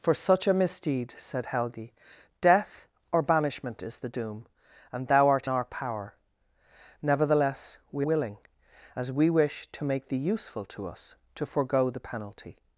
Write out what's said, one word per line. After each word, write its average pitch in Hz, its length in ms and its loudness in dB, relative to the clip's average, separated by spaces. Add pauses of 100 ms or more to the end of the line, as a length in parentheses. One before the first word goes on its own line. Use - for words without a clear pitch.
"For 160 140 2
such - 320 4
a 196 60 4
misdeed," 156 640 0
said - 300 -4
Helgi, 117 460 -4 (480)
"death 180 460 4 (240)
or 165 100 2
banishment 147 640 0
is 117 160 -6
the 123 100 -8
doom, 110 380 -8 (440)
and 127 160 -6
thou 139 200 8
art 139 200 4
our 127 160 0
power. 110 500 -8 (880)
Nevertheless, 143 760 2 (140)
we 143 140 -2
willing, 139 380 -2 (560)
as 127 180 -6
we 151 160 4
wish 156 420 2
to - 140 -8
make 135 240 -4
thee 131 80 -2
useful 143 480 -4
to 101 220 -10
us, - 280 -12 (200)
to 147 100 -4
forego 131 460 0
the 127 80 -12
penalty. - 600 -12 (180)